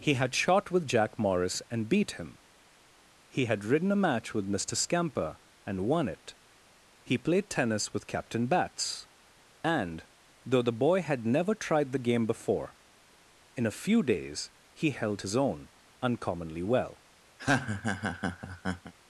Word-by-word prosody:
He 150 -2 +4
had 130 0 0
shot 185 +4 +4
with 175 -8 +2
Jack 110 -2 +2
Morris 90 -4 +1
and 115 -2 -3
beat 200 - +3
him; 85 -3 -12 1.0
he 130 - +2
had 105 -1 0
ridden 180 +7 +4
a 200 0 +3
match 115 -11 +1
with 100 -2 -2
Mister 100 +4 -1
Scamper 175 -2 -1 0.3
and 95 -1 -4
won 160 +5 +3
it. - - -16 0.8
He 125 - +1
played 180 +6 +2
tennis 110 -3 +1
with - - -6
Captain 115 +1 -2
Batts, - - 0 0.6
and, 80 -1 0 0.5
though 125 0 +3
the 115 -2 -1
boy 190 +1 +5
had 120 -4 +1
never 215 +5 +2
tried 150 -9 +1
the 135 -2 -2
game 120 -1 +3
before, - - -2 0.9
in 115 - +1
a 100 -1 -5
few 225 +4 +5
days 70 +2 -6 0.2
he 160 - +1
held 105 -7 -3
his 100 +4 -3
own 100 - 0 0.3
uncommonly 85 -9 -3
well. 125 +6 +1
120 Hz, 145 wpm, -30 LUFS, 105-155 Hz, 1.0 s, boy